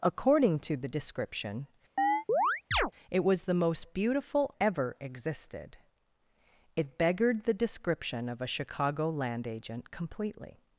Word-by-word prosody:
According 245 Hz, -, +5 dB
to 155 Hz, -, -2 dB
the 140 Hz, 0 st, -6 dB
description, 135 Hz, -4 st, -5 dB, 1.5 s
it 185 Hz, 0 st, +4 dB
was 190 Hz, -1 st, +3 dB
the 180 Hz, -2 st, +1 dB
most 165 Hz, -1 st, 0 dB
beautiful 275 Hz, +6 st, +1 dB
ever 160 Hz, -, +1 dB
existed; 135 Hz, +2 st, -8 dB, 1.0 s
it 140 Hz, -5 st, -2 dB
beggared 215 Hz, +7 st, +3 dB
the 230 Hz, -, +4 dB
description 165 Hz, -, -2 dB
of 120 Hz, +1 st, -8 dB
a 125 Hz, -, -3 dB
Chicago 145 Hz, +3 st, -1 dB
land 120 Hz, -5 st, -3 dB
agent 115 Hz, +1 st, -8 dB
completely. 210 Hz, +5 st, -8 dB
160 Hz, 115 wpm, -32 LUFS, 130-195 Hz, 1.5 s, According